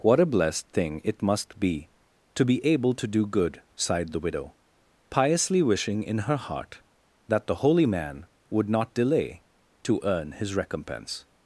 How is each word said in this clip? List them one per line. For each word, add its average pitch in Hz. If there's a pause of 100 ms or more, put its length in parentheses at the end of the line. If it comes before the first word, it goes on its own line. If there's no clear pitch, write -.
"What 117
a 180
blessed 90
thing 78
it -
must 104
be 85 (440)
to -
be 123
able 127
to 123
do 107
good!" 92 (140)
sighed 85
the 82
widow, 76 (560)
piously 170
wishing 104
in 107
her 143
heart 73 (460)
that 107
the 87
holy 160
man 78 (240)
would 107
not 110
delay 123 (400)
to 110
earn 85
his 98
recompense. 76 (180)